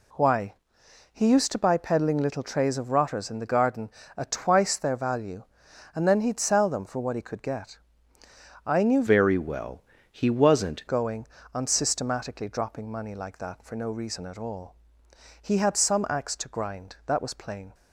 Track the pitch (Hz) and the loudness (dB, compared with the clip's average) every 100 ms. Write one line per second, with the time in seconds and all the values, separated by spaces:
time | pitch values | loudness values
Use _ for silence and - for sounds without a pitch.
0 | _ - 139 120 98 _ _ _ _ - | _ 2 4 4 -2 _ _ _ _ -20
1 | _ - 220 262 - 220 190 170 - 160 | _ 0 4 4 4 0 2 2 2 2
2 | 156 151 143 139 - 147 135 131 120 135 | 2 2 0 -2 -4 0 0 0 0 2
3 | 147 117 98 110 113 123 127 113 110 - | 2 -4 -6 -8 0 2 2 0 -10 -12
4 | - - - - - 185 196 - 147 127 | -16 -10 -8 -4 4 4 4 -2 -2 -2
5 | 127 123 104 92 - _ _ - - 156 | -2 -4 -6 -12 -16 _ _ -20 -12 0
6 | 175 202 233 214 - 202 202 123 98 131 | 2 4 2 -2 2 2 2 -2 -6 -6
7 | 123 120 - - - 131 - - _ _ | -4 -4 -6 -8 -6 -8 -10 -20 _ _
8 | _ _ - - - - - 160 214 269 | _ _ -20 -20 -20 -14 0 2 4 2
9 | 226 104 98 92 78 69 57 65 _ _ | 6 6 6 2 -2 -6 -8 -14 _ _
10 | _ - 123 120 147 143 92 76 - 127 | _ -2 0 6 6 6 0 -6 -4 -2
11 | 113 110 117 - - 127 127 - 143 - | -2 -6 -12 -20 -8 -6 -2 -2 -2 -2
12 | 123 123 120 - 104 120 113 - 107 113 | -2 -4 -6 -10 -8 -4 -6 -8 -10 -8
13 | 107 101 95 - 92 90 - 113 113 110 | -10 -10 -12 -10 -12 -12 -12 -8 -6 -6
14 | 113 98 90 90 117 98 90 _ _ _ | -8 -8 -10 -10 -10 -10 -14 _ _ _
15 | _ _ - - - 202 208 202 - 208 | _ _ -20 -16 -2 2 2 0 0 0
16 | 202 143 - - - - 104 95 92 - | 0 -4 -6 -10 -8 -6 -6 -8 -16 -14
17 | - 147 127 - - 101 95 - _ | -2 -2 -2 -10 -12 -12 -12 -20 _